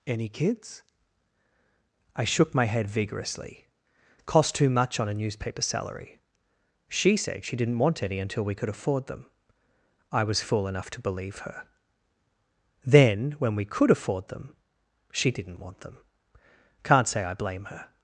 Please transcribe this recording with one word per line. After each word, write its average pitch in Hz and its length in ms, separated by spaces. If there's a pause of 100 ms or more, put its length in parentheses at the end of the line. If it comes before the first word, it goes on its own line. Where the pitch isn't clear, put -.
"Any 113 220
kids?" 165 520 (1300)
I 127 80
shook - 320
my 127 100
head 110 220
vigorously. - 800 (580)
"Cost - 300
too 139 140
much 123 300
on 113 80
a 104 60
newspaper 107 480
salary. - 580 (680)
She 202 280
said - 280
she - 120
didn't 120 220
want 156 240
any 95 160
until 98 260
we 101 120
could 107 140
afford 135 380
them. - 220 (840)
I 113 120
was 107 180
fool 101 260
enough 95 240
to 120 100
believe 95 380
her. - 280 (1160)
Then 127 500
when 113 220
we 104 100
could 262 260
afford - 380
them - 260 (560)
she - 200
didn't 92 280
want 92 220
them. - 160 (880)
Can't 131 240
say 101 160
I 90 100
blame 98 320
her." - 240 (140)